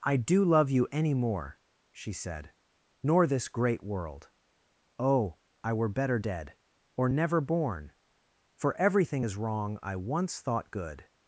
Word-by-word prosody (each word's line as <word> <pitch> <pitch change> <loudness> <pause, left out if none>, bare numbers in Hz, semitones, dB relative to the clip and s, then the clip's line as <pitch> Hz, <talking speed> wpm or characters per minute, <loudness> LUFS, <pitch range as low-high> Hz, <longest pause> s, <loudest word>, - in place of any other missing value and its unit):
I 140 - +3
do 180 - +4
love 155 -5 +6
you 130 -2 +3
any 150 +1 +1
more,' 110 - -2 0.3
she - - -9
said,' - - -8 0.5
Nor 170 +5 +6
this 135 -5 0
great 120 0 0
world. 90 -8 -7 0.7
Oh, 125 - +2 0.3
I 115 +1 -1
were 115 0 0
better 130 +2 0
dead, 90 -9 -5 0.4
Or 130 0 +2
never 165 +5 +2
born, 135 - -2 0.6
for - - 0
everything 180 -9 +3
is 110 -5 -3
wrong 105 -1 -3
I 100 -1 -5
once 155 - -3
thought 115 -3 -3
good. 80 -9 -9
125 Hz, 150 wpm, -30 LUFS, 105-150 Hz, 0.7 s, love